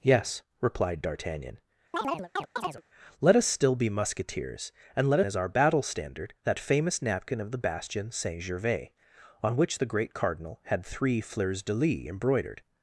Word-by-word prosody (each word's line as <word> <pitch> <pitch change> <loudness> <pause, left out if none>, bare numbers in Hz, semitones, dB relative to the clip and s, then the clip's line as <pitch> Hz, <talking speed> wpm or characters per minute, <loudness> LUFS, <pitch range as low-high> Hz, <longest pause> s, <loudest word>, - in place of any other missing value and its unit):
"Yes," - - +5 0.2
replied 90 -3 0
D'Artagnan, 75 -4 -6 1.6
"let 190 - +9
us 240 - +7
still 135 - +4
be 120 -3 +1
musketeers, 105 0 -4 0.2
and 130 +1 +4
let 140 +1 +5
as 100 +1 -4
our 90 0 0
battle 145 - +5
standard - - -6
that - - +1
famous 155 +3 +2
napkin 110 +2 -2
of 105 +1 -7
the 130 - -4
bastion 115 -3 -4
Saint 85 -5 -3
Gervais, 90 +6 -2 0.5
on 110 +3 +1
which 165 +2 +3
the 125 -4 -2
great 110 +2 -1
cardinal 80 -1 -3
had 90 - -1
three 125 -4 0
fleurs 95 -3 -3
de 105 +1 -3
lis 150 +3 +1
embroidered." 120 +8 0
110 Hz, 155 wpm, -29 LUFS, 95-135 Hz, 1.6 s, let